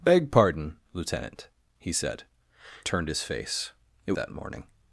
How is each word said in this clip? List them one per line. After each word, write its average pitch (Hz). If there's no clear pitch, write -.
"Beg 175
pardon, 80
lieutenant," -
he -
said. -
Turned 85
his 76
face. -
It 98
that -
morning. -